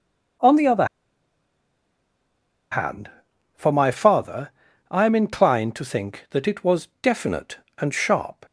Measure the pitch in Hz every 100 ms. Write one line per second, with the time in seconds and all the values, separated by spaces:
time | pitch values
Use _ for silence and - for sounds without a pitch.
0 | _ _ _ _ 254 302 285 214 147 _
1 | _ _ _ _ _ _ _ _ _ _
2 | _ _ _ _ _ _ _ - 76 -
3 | - - _ _ _ _ 156 147 135 -
4 | 214 160 - 117 143 _ _ _ _ 180
5 | 226 220 214 - 180 120 110 - 139 117
6 | 98 - - 139 170 208 180 175 - _
7 | 254 220 110 78 - - _ - 151 -
8 | - 147 - - -